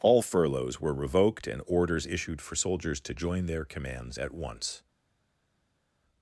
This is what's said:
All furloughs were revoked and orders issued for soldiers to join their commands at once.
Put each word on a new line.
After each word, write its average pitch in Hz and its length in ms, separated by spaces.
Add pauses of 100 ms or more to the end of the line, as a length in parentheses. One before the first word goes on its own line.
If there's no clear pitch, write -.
All 117 200
furloughs 69 580
were 78 140
revoked 78 520
and 65 220
orders 87 400
issued - 340
for - 140
soldiers 85 460
to - 120
join 87 360
their 80 180
commands 62 540
at 65 180
once. 67 480 (1400)